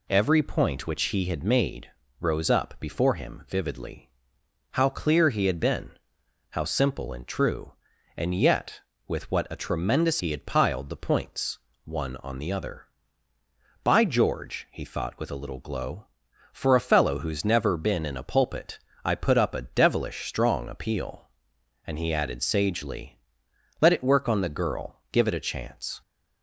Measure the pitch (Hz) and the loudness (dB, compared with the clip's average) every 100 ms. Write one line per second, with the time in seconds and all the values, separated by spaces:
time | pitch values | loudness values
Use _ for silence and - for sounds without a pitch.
0 | _ 98 117 156 147 - 110 67 - 78 | _ 2 4 2 2 2 2 2 -4 -4
1 | - 98 90 80 87 127 73 57 - _ | 0 0 0 0 2 2 2 -4 -16 _
2 | _ _ 85 78 80 113 - - 76 - | _ _ -2 0 2 0 0 -8 -8 0
3 | 131 95 58 57 - 95 78 64 57 53 | 0 0 -8 -12 -6 -4 -2 -6 -10 -12
4 | _ _ _ _ _ _ _ - 135 - | _ _ _ _ _ _ _ 0 0 0
5 | 151 160 160 110 95 87 120 113 - - | 0 4 2 2 0 2 -2 -2 -8 -18
6 | _ _ _ _ _ - 78 - 139 135 | _ _ _ _ _ -4 -2 2 0 0
7 | 62 62 62 - 135 60 50 _ _ _ | -6 -8 -8 0 0 0 -10 _ _ _
8 | _ - 87 90 143 151 - - _ _ | _ -4 -2 2 4 2 -4 -18 _ _
9 | - 80 - 90 - 80 - 82 90 135 | -4 -4 0 -2 -2 -8 -4 -2 2 2
10 | 165 156 82 73 - 156 123 65 69 82 | 2 0 -2 -4 -2 0 2 0 -6 -8
11 | - 139 - - - - _ _ - 78 | -2 -2 -2 -8 -8 -8 _ _ -8 -4
12 | 67 64 67 67 78 98 71 - - _ | -4 -8 -8 -6 -4 -4 -6 -12 -20 _
13 | _ _ _ _ _ _ _ _ 110 175 | _ _ _ _ _ _ _ _ 2 4
14 | 214 117 95 82 - - - - 71 - | 4 4 4 2 -8 -12 -12 -10 -6 -4
15 | 60 - 76 71 67 65 69 67 64 90 | -4 -6 -6 -4 -6 -8 -6 -4 -4 -6
16 | - _ _ _ _ - 269 262 - 202 | -12 _ _ _ _ -2 4 4 6 4
17 | 95 69 80 76 104 113 107 82 98 90 | 6 0 -2 -2 2 4 4 2 0 0
18 | 78 65 65 135 131 64 - - _ _ | -2 -4 0 0 0 -4 -10 -18 _ _
19 | - 90 - 123 107 65 60 - 160 107 | -4 -2 2 2 2 -2 -4 2 2 2
20 | 60 - - - 117 73 58 53 - 107 | -4 -6 -8 0 2 2 -4 -6 -2 -2
21 | 58 - _ _ _ _ _ _ - 78 | -4 -10 _ _ _ _ _ _ -8 -4
22 | 82 78 71 62 - 104 101 92 71 57 | 0 0 -2 -2 0 2 0 -2 -6 -8
23 | 58 _ _ _ _ _ _ _ 160 175 | -10 _ _ _ _ _ _ _ 4 4
24 | 127 139 131 107 90 76 82 55 52 _ | 2 2 2 0 0 0 -2 -2 -8 _
25 | _ 117 110 85 - 69 58 - - - | _ 2 2 0 -4 -6 -10 -10 -12 -12
26 | _ _ _ _ | _ _ _ _